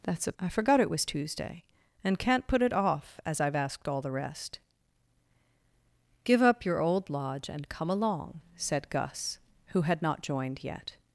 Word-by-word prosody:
"That's 165 - -2
a! - - -2
I 185 -2 -3
forgot 230 +9 +5
it 225 - +4
was 155 - +1
Tuesday, 155 +3 -5 0.4
and 190 -2 +1
can't 255 +1 +2
put 255 -1 +3
it 245 - +4
off, 190 -6 0
as 155 -1 -2
I've 145 0 +2
asked 140 0 -2
all 140 -1 -2
the 135 - -5
rest. 135 - -6 1.7
Give 245 +1 +6
up 240 -2 +7
your 175 -3 +1
old 185 +4 +2
Lodge 140 -2 -5
and 145 -1 -9
come 160 - -5
along," 190 -5 -1 0.2
said 150 -4 -2
Gus, - - -3 0.3
who 185 - +2
had 170 0 +1
not 155 -2 0
joined 135 -2 -4
yet. - - -9
165 Hz, 180 wpm, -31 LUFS, 145-195 Hz, 1.7 s, up